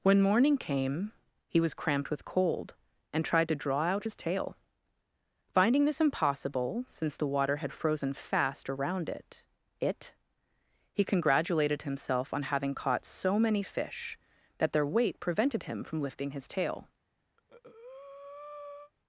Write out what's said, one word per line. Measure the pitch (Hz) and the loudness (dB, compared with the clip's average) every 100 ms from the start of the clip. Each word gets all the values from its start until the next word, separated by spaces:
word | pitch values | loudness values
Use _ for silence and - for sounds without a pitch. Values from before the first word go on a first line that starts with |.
When | 190 196 | 6 6
morning | 196 214 285 285 | 6 6 4 2
came | - 139 135 143 208 _ _ _ _ | 0 -2 0 -2 -6 _ _ _ _
he | 165 | 2
was | 165 | 2
cramped | - - 139 143 | 0 0 0 0
with | 147 | -6
cold, | - - 185 90 123 - _ _ _ | -2 0 2 0 -6 -16 _ _ _
and | 160 | -4
tried | 160 165 165 | 2 2 2
to | 151 | 0
draw | 143 135 | 0 0
out | 165 196 | 0 -2
his | 220 - | -4 -6
tail. | - - - - _ _ _ _ _ _ _ _ _ | -4 -2 -4 -8 _ _ _ _ _ _ _ _ _
Finding | 185 202 277 | 4 6 6
this | 285 294 | 4 4
impossible, | 311 - 151 143 139 127 127 214 254 | 0 4 0 0 -2 0 0 -2 -6
since | - 156 | -4 -4
the | - 143 | 0 0
water | 139 139 147 | 2 2 0
had | 165 | -2
frozen | - 156 156 139 | -2 0 0 -2
fast | 139 - 180 139 139 - | -6 -2 0 0 -2 -8
around | 135 143 185 160 | -2 -2 -2 -4
it | - - - _ _ _ _ | -6 -10 -20 _ _ _ _
it, | 143 214 - _ _ _ _ _ _ _ _ | -2 -2 -12 _ _ _ _ _ _ _ _
he | - | -2
congratulated | 196 185 156 139 170 165 147 147 | 2 4 4 4 4 2 2 0
himself | 147 135 - 127 131 | -2 -6 0 -2 0
on | 143 139 | -4 -2
having | 139 139 | -2 -2
caught | 135 139 123 | -2 -2 -2
so | - - 185 208 | -4 -4 0 2
many | 226 208 | 2 0
fish | 190 - - - - - _ _ _ _ | -2 -6 -6 -8 -10 -12 _ _ _ _
that | 160 | 0
their | 151 | 2
weight | 147 196 233 - | 2 2 0 -2
prevented | - 165 262 208 | -4 0 0 -2
him | - 107 | -4 -6
from | - 160 | -4 -4
lifting | 139 - 139 | -4 -4 -6
his | 139 | -6
tail. | - - 156 - - _ _ _ _ _ _ - - 440 480 539 554 554 571 571 587 587 571 571 587 _ | -6 -4 -2 -4 -12 _ _ _ _ _ _ -20 -20 -20 -18 -16 -16 -16 -16 -16 -16 -16 -16 -18 -20 _